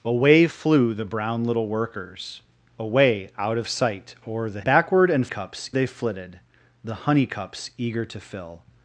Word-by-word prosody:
Away 140 +8 +6
flew 145 -7 +2
the 110 +1 -7
brown 115 +3 -4
little 115 -2 -1
workers, 105 -4 -7 0.4
Away 110 -3 +2
out 115 - -2
of 115 - -5
sight 110 -7 -3
o'er 115 0 -5
the 105 0 -10
backward 170 - +4
and 130 -6 +1
cups 95 -2 -9
they 130 -1 +1
flitted, 95 -8 -8 0.4
The 110 0 -8
honey 140 +5 +2
cups 95 +7 -9
eager 115 -2 -4
to 110 -1 -13
fill. 85 -4 -14
115 Hz, 155 wpm, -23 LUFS, 105-130 Hz, 0.4 s, Away